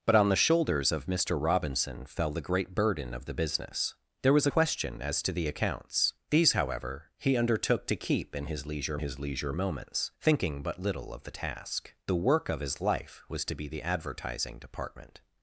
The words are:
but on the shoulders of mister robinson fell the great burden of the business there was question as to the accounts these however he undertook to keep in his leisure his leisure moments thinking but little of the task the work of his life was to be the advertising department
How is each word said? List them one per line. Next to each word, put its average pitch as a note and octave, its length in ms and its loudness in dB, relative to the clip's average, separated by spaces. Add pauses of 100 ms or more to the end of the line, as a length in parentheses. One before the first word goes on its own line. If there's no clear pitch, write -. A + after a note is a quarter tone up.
but A2 100 6
on G#2 140 8
the G2 60 6
shoulders F#2 560 2
of D2+ 160 -2
mister F2+ 300 0
robinson C#2+ 680 0
fell D#2+ 260 0
the D2+ 100 -2
great F#2 320 0
burden E2+ 400 0
of A#1+ 120 -8
the C2+ 100 -6
business - 600 -2 (280)
there C3 100 6
was C#3+ 160 6
question C#2 520 0
as C#2+ 200 -2
to G2 100 0
the E2 160 0
accounts - 680 -2 (160)
these D#3 240 4
however C2 640 -2
he C3+ 220 2
undertook A#2 480 2
to - 180 -2
keep G2+ 300 -2
in C#2+ 120 -4
his D2 200 -4
leisure D2+ 320 -4
his C#2+ 220 -2
leisure C#2+ 340 -2
moments E2+ 600 -4 (100)
thinking D#2+ 400 2
but E2 180 -4
little C2+ 320 -4
of A#1 120 -10
the - 140 -12
task - 580 -8 (120)
the F#2 80 2
work B2 320 2
of D2+ 120 -2
his C#2+ 200 -4
life F2 480 -2
was D#2+ 160 -4
to - 100 -4
be D2 140 -6
the D2 140 -6
advertising C2+ 760 -4
department - 600 -10 (240)